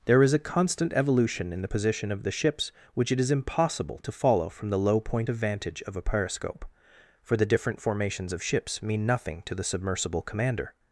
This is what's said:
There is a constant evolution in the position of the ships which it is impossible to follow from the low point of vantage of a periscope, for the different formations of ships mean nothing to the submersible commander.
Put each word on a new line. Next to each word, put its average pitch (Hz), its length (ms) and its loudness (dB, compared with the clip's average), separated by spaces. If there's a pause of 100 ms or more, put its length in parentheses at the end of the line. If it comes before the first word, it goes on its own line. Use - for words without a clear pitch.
There 127 180 8
is 135 100 6
a 151 60 2
constant 175 540 0
evolution 123 600 2
in 90 80 -4
the 95 60 -4
position 107 440 -2
of 101 140 -4
the 98 80 -2
ships - 400 -2 (220)
which 123 180 0
it 127 80 2
is 131 120 2
impossible 139 720 0
to - 100 -6
follow 101 340 2
from - 220 -8
the 98 100 2
low 104 220 4
point 117 280 -2
of 120 100 -2
vantage 104 460 -4
of 98 120 -10
a 92 80 -8
periscope, - 640 -2 (580)
for - 120 2
the 107 120 2
different 113 340 0
formations 101 500 -2
of 90 120 -6
ships - 400 -2
mean 107 240 0
nothing 113 380 -2
to - 100 -6
the 92 80 -4
submersible 90 580 -2
commander. 110 540 -4 (160)